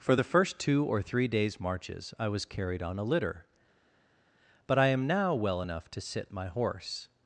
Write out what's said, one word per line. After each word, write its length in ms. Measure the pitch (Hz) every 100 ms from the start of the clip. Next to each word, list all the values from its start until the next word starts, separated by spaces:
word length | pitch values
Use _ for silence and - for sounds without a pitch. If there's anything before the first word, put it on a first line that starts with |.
For 140 | -
the 100 | 127
first 360 | 123 175 190 -
two 260 | - 143
or 160 | 147 107
three 260 | - 123 127
days' 320 | 110 104 -
marches 540 | 90 92 - 87 - -
I 120 | 110
was 160 | 101
carried 360 | - - 92 90
on 160 | 87 95
a 60 |
litter, 400 | 107 165 90 85 - _ _ _ _ _ _ _ _ _ _ _
but 140 | - 135
I 80 | 135
am 200 | 131 135
now 280 | 190 190
well 260 | 139 101 90
enough 300 | 90 82 -
to 120 | -
sit 300 | - 110 -
my 140 | 101 92
horse. 640 | 117 110 92 - - - _